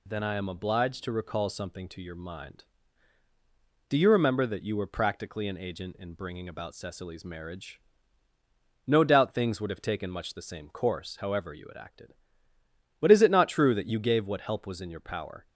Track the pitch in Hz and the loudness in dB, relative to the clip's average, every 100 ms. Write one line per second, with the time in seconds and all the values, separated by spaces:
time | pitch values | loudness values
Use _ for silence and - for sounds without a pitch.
0 | - 107 107 104 98 87 104 110 131 131 | -6 -4 -2 -2 -4 -4 -2 0 0 -2
1 | - 113 - 107 101 - 98 95 92 - | -4 -4 -2 -2 -2 -4 -10 -10 -12 -12
2 | 87 87 87 82 71 - _ _ _ _ | -12 -12 -10 -12 -14 -18 _ _ _ _
3 | _ _ _ _ _ _ _ _ _ 143 | _ _ _ _ _ _ _ _ _ 4
4 | 196 208 147 131 127 98 92 104 98 - | 6 6 6 4 0 -2 -2 -2 -2 0
5 | 107 101 101 110 104 90 92 85 92 - | 0 0 -8 -4 -4 -4 -8 -8 -10 -10
6 | 90 82 92 87 90 80 85 - 90 - | -14 -10 -10 -8 -10 -10 -10 -10 -12 -10
7 | 87 82 90 82 80 92 - - _ _ | -12 -10 -10 -10 -10 -12 -14 -20 _ _
8 | _ _ _ _ _ _ _ _ - 151 | _ _ _ _ _ _ _ _ 2 4
9 | 151 139 127 - 120 104 104 90 - 104 | 8 6 6 0 -2 -2 -4 -4 -4 -4
10 | 92 90 - - - 85 76 - 123 80 | -4 -8 -10 -14 -12 -14 -14 -2 0 0
11 | - - 101 101 82 73 - - 55 _ | -8 -8 -4 -4 -4 -14 -16 -18 -18 _
12 | - _ _ _ _ _ _ _ _ _ | -20 _ _ _ _ _ _ _ _ _
13 | 156 208 208 185 170 - 143 104 95 110 | 8 10 10 6 4 4 4 4 0 -2
14 | 113 113 101 98 - 110 - 90 90 80 | 2 0 0 -6 -4 -6 -6 -10 -10 -12
15 | - 85 73 82 _ | -8 -8 -8 -14 _